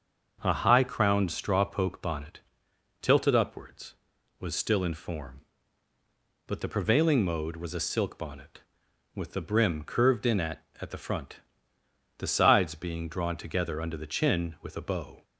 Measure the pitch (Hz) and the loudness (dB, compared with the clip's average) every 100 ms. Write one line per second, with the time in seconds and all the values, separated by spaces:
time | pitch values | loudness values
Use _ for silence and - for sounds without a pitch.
0 | _ _ _ _ 95 85 - 123 123 - | _ _ _ _ -2 2 6 6 4 2
1 | 104 101 92 - - 95 98 - 92 - | 4 4 2 -2 2 2 2 0 -2 -2
2 | 87 76 73 - _ _ _ _ _ _ | -4 -4 -8 -16 _ _ _ _ _ _
3 | - 139 - 120 104 - - - - _ | 2 4 6 2 2 -4 -16 -18 -20 _
4 | _ _ _ _ 90 - - 104 90 80 | _ _ _ _ -6 -4 0 2 2 -4
5 | - 82 67 65 _ _ _ _ _ _ | -6 -8 -8 -16 _ _ _ _ _ _
6 | _ _ _ _ - 101 87 104 90 127 | _ _ _ _ -8 -6 -4 -2 2 4
7 | 165 143 92 82 78 80 82 82 - - | 4 2 2 0 -4 -6 -6 -6 -4 -2
8 | 98 - 76 67 - - _ _ _ _ | -2 -4 -10 -10 -16 -20 _ _ _ _
9 | _ - 90 95 80 107 104 78 78 - | _ -8 -6 -6 0 2 2 0 -4 2
10 | 123 117 123 104 80 - _ - 90 78 | 2 2 0 0 -2 -6 _ -12 -10 -10
11 | - 87 71 - _ _ _ _ _ _ | -6 -6 -6 -18 _ _ _ _ _ _
12 | _ - 95 - 95 113 87 - 87 82 | _ -10 -6 4 6 6 2 -4 -6 -4
13 | 82 92 85 82 82 92 82 78 82 80 | -4 -4 -4 -4 -4 -4 -2 -4 -4 -6
14 | 78 - 151 87 85 80 78 85 80 90 | -8 -2 0 2 -2 -6 -10 -8 -4 -4
15 | 71 67 _ | -6 -16 _